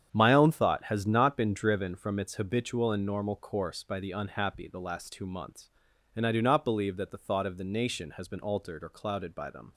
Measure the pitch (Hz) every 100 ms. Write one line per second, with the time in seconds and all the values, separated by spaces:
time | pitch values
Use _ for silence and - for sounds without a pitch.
0 | _ 107 110 139 156 - 101 78 - 107
1 | 98 113 135 - 110 101 110 104 95 90
2 | 107 101 98 - 95 120 117 120 117 104
3 | 101 101 104 101 - 104 90 - - 95
4 | 95 92 101 - 98 - - 92 90 87
5 | - - 95 92 67 - - _ _ _
6 | _ 113 113 113 120 147 127 110 98 92
7 | 95 - - 98 95 90 95 107 120 -
8 | 78 - 90 95 104 104 - 78 80 -
9 | 107 101 90 80 71 67 57